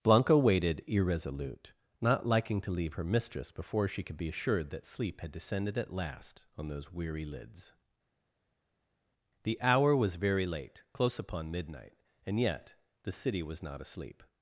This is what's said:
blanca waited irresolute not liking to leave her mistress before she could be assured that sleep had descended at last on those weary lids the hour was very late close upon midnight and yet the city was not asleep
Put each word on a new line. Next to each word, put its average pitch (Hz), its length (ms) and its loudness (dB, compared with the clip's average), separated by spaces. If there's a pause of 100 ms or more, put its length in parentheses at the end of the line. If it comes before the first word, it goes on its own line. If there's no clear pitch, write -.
blanca 117 320 8
waited 95 520 4
irresolute 82 840 -2 (280)
not 117 240 2
liking 113 340 2
to 98 120 -4
leave 85 240 -2
her 85 80 -4
mistress 90 480 -2
before - 360 -2
she - 140 -4
could 82 160 -10
be 80 120 -4
assured 80 420 -2
that - 160 -10
sleep - 340 -6
had 80 100 -8
descended 101 480 -4
at - 160 -4
last 80 520 -8 (120)
on 78 120 -6
those 73 240 -8
weary 80 320 -6
lids 67 480 -14 (1700)
the 110 180 -2
hour 135 340 4
was 104 200 2
very 95 320 2
late 78 440 -8
close - 280 0
upon 80 320 -6
midnight 78 420 -8 (320)
and 101 140 -2
yet 101 360 -2 (280)
the - 80 -6
city 98 320 -2
was 78 180 -8
not 71 180 -8
asleep 67 440 -12 (180)